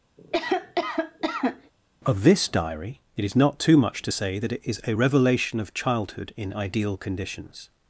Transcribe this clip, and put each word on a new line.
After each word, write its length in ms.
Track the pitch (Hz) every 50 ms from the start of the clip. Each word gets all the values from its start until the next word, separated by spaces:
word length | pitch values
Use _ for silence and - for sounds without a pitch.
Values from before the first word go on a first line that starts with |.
| _ _ _ - - - - 330 330 - 381 349 - - _ 349 330 - - - 320 311 _ _ - - - - - 240 - - - _ _ _ _ _ _ _ -
Of 200 | - 113 95 98
this 240 | 151 202 - - -
Diary 500 | - 95 82 80 80 78 82 110 139 _ _ _ _
it 80 | - 101
is 100 | 98 -
not 280 | 123 139 143 139 _
too 160 | - 160 160
much 240 | 151 117 98 - -
to 100 | - -
say 300 | - - 107 95 95
that 160 | 101 117 107 120
it 80 | - -
is 180 | 127 110 - -
a 60 | -
revelation 720 | 110 104 123 135 135 139 127 127 127 120 - - - 113
of 120 | 104 -
childhood 640 | _ - - 131 120 113 101 - - - 98 - -
in 160 | - 104 95
ideal 460 | 98 104 101 95 87 113 104 104 98 92
conditions. 720 | - 101 95 92 92 - - - 78 - - - - _ _ _ _